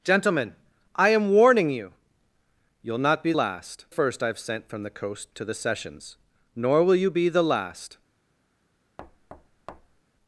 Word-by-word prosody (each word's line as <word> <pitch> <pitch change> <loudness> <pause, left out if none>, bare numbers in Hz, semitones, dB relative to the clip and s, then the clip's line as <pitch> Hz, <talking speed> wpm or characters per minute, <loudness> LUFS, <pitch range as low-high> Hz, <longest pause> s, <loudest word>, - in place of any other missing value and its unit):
Gentlemen, 180 - +1 0.4
I 200 - +5
am 215 -2 +3
warning 215 -3 +6
you. 115 -9 -7 0.9
You'll 115 0 -7
not 145 +4 +1
be 165 0 0
last 160 - -4
first - - -3
I've 115 -3 -3
sent 110 -2 -8
from 110 -2 -11
the 105 - -10
coast 100 0 -11
to - - -10
the - - -7
sessions, - - -7 0.4
nor 135 +8 +2
will 190 0 +5
you 190 +2 +1
be 175 0 0
the 175 0 +2
last. 160 - -4
160 Hz, 140 wpm, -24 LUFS, 115-190 Hz, 0.9 s, warning